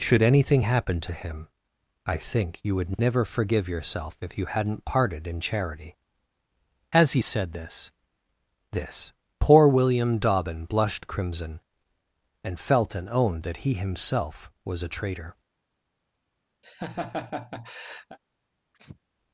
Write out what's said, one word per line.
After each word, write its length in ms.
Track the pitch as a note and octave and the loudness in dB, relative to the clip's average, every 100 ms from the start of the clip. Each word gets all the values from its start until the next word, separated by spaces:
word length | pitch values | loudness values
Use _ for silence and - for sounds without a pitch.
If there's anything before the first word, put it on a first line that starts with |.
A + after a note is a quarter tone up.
Should 220 | - A#2+ | 4 4
anything 380 | A2 C#3 - C#3 | 6 6 6 2
happen 420 | A2+ B2 - F2 | 4 0 0 -4
to 100 | - | -4
him, 380 | E2 E2+ D#2 D#2 _ _ _ _ _ - | -8 -10 -10 -14 _ _ _ _ _ -6
I 100 | E2 | -6
think 440 | - A#2 F2 - | -2 -2 -2 -4
you 100 | G#2 | -2
would 240 | F#2+ E2+ G2 | -2 -2 0
never 280 | A#2+ B2 A#2 | 0 2 0
forgive 420 | - G2+ A2+ F#2 | -2 2 0 0
yourself 480 | E2+ - F2 D#2+ - | -4 -4 -6 -8 -10
if 160 | - - | -8 -6
you 80 | E2 | -2
hadn't 400 | A2 G#2+ G#2+ - | -2 -2 -4 -2
parted 420 | C3 A#2+ D#2+ E2 | 0 0 -2 -6
in 140 | E2+ | -6
charity." 560 | - G#2+ F2 D#2+ D#2 _ _ _ _ _ _ _ _ _ _ | -4 -4 -4 -8 -16 _ _ _ _ _ _ _ _ _ _
As 180 | E3 D#3+ | 4 6
he 100 | C3+ | 4
said 300 | - A2 F#2 | 2 0 -4
this 400 | E2 E2 - - _ _ _ _ _ _ _ _ | -8 -6 -6 -6 _ _ _ _ _ _ _ _
this, 420 | F2 - - - _ _ _ | -6 -6 -8 -10 _ _ _
poor 260 | - D3+ D3 | 8 10 10
William 520 | C3 B2+ B2 A#2+ A2+ | 6 4 2 2 2
Dobbin 480 | A2 F#2+ E2+ D#2+ E2 | 2 2 0 -6 -2
blushed 420 | G#2+ G#2 - - | 0 0 -2 -6
crimson, 500 | - F2+ E2+ D#2+ D#2+ _ _ _ _ _ _ _ _ | -4 -4 -4 -8 -10 _ _ _ _ _ _ _ _
and 160 | - F2+ | -8 -8
felt 340 | - C3 G#2+ | 2 2 2
and 140 | F#2+ F#2 | -4 -2
owned 340 | B2 A2+ E2+ | 2 2 0
that 240 | - - C#3 | -6 -4 -2
he 80 | |
himself 800 | G2 G2 F2+ - B2+ D#2 - - _ | -2 -2 -2 0 0 -4 -10 -20 _
was 200 | - F2 | -8 -6
a 40 | E2+ | -6
traitor. 460 | - G2+ F2+ E2+ - _ _ _ _ _ _ _ _ _ _ _ _ - - E3 - - D#3 - C#3+ - B2+ A#2 - - - - - _ _ _ _ _ _ - - _ _ _ | -4 -6 -6 -12 -18 _ _ _ _ _ _ _ _ _ _ _ _ -20 -12 -10 -8 -8 -8 -8 -12 -12 -16 -16 -16 -16 -18 -20 -20 _ _ _ _ _ _ -20 -20 _ _ _